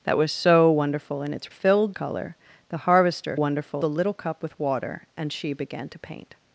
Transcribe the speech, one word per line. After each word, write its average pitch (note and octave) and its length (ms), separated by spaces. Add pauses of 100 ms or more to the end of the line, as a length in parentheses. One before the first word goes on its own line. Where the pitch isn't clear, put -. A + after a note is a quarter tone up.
That - 140
was D#3 140
so E3 400
wonderful D3 500
in D3 120
its - 200
filled G3+ 440
colour, D3 420 (340)
the E3 80
Harvester F3+ 600
wonderful D3 500
the D#3 80
little F3 240
cup - 300
with - 160
water C3+ 480 (100)
and D3+ 160
she D3 200
began C#3 360
to E3+ 100
paint. - 360 (200)